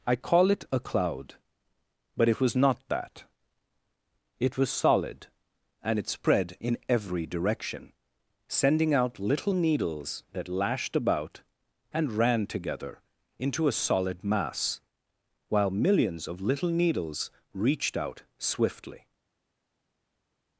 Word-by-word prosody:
I 125 - +3
call 175 +9 +4
it 200 - +1
a 130 - +2
cloud, 90 - -3 0.8
but 115 - +5
it 115 +2 +2
was 130 -1 +3
not 130 -1 +4
that. - - -5 1.1
It 130 +1 0
was 135 -2 +2
solid, - - +2 0.6
and 110 0 0
it 100 - -5
spread 90 -2 +1
in 120 0 -2
every 95 -9 0
direction, 90 +5 -3 0.5
sending 155 +2 +3
out 125 -3 +1
little 140 - 0
needles 150 - -1
that - - -6
lashed 95 +2 -1
about - - -1 0.5
and 150 -8 -1
ran 115 -2 +3
together 95 -4 -6 0.4
into 140 +4 0
a 130 - +2
solid 95 -2 0
mass 100 -4 0 0.7
while 100 -2 +3
millions 95 - +2
of 90 +2 -7
little 140 - 0
needles 165 - 0 0.2
reached 120 +10 0
out - - -5 0.2
swiftly. - - -2
115 Hz, 120 wpm, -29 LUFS, 95-140 Hz, 1.1 s, but